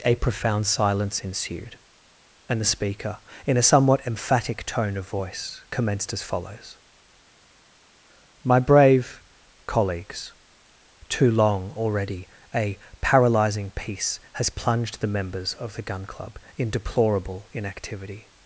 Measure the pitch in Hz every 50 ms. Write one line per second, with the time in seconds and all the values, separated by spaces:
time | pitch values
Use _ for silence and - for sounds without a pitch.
0 | - 123 120 - - - 98 - - 117 104 104 107 - - - 107 101 101 101
1 | 101 98 - - - 95 90 - - - 87 82 - 120 - - _ _ _ _
2 | _ _ _ _ _ _ _ _ _ - 123 113 107 - - - 104 101 98 -
3 | - 107 98 - _ - - - - - 131 123 120 - 156 139 135 135 131 -
4 | - 123 113 - - - 135 117 - - 113 - - - - - 110 101 98 98
5 | 92 - - 98 95 87 - - - - - - - _ - - 117 107 101 104
6 | - - - 95 - - - 90 90 95 101 110 - - - _ _ _ _ _
7 | _ _ _ _ _ _ _ _ _ _ _ _ _ _ _ _ _ _ _ _
8 | _ _ _ _ _ _ _ _ - 127 127 127 127 143 143 143 139 135 135 127
9 | 123 - - - - _ _ _ _ _ _ _ _ - - 113 104 95 87 85
10 | 90 - - - - - - _ _ _ _ _ _ _ _ _ _ _ _ _
11 | - _ - - 139 120 113 113 110 107 104 95 92 98 - 110 113 110 104 101
12 | 98 98 95 90 92 - - - - _ - 123 107 104 95 - - - - _
13 | - - 143 135 123 120 117 110 107 107 104 107 101 98 - - - - 101 -
14 | - - - - - - - - 123 - - - - 123 117 117 117 107 - -
15 | - 104 101 101 95 92 92 95 92 - - - 127 107 - - 104 - 98 95
16 | 98 - - - - 107 - - - - - - 127 110 104 117 - - - 127
17 | 113 110 107 95 90 - 92 92 - - - 120 104 98 - - - - 113 95
18 | 98 101 101 107 - _ _ _ _